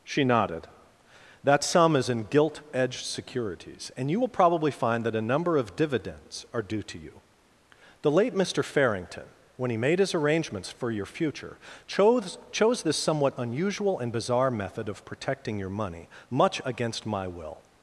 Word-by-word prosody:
She 150 - +1
nodded. 110 -10 +2 0.8
"That 145 +1 +5
sum 165 +2 +6
is 130 -2 +1
in 115 -3 -1
gilt 150 +7 +2
edged 125 0 -1
securities, 125 -2 -7
and 130 +2 -4
you 180 +8 +1
will 255 +1 +1
probably 170 -5 +4
find 115 -2 -1
that 115 -1 -1
a 110 - 0
number 150 +9 +1
of 125 -7 -2
dividends 95 - -4
are 115 -2 -2
due 105 0 -6
to 90 - -12
you. 80 - -18 0.8
The 150 - +3
late 205 - +4
Mister 180 -7 +1
Farrington, 110 - 0 0.3
when 125 -1 -2
he 115 - -3
made 150 - +2
his 195 -1 +3
arrangements 150 - 0
for 125 - -6
your 105 -4 -4
future, 150 +5 -6 0.3
chose 210 -1 +3
chose 225 +2 +3
this 155 -3 +1
somewhat 150 -3 +2
unusual 185 - -1
and 120 -1 -5
bizarre 125 +4 +1
method 110 0 -6
of 105 - -9
protecting 135 -6 -6
your 95 -1 -7
money, 95 -5 -7 0.2
much 160 +10 +3
against 120 -2 -4
my 100 -4 -4
will. 85 -1 -13
130 Hz, 170 wpm, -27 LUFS, 110-155 Hz, 0.8 s, sum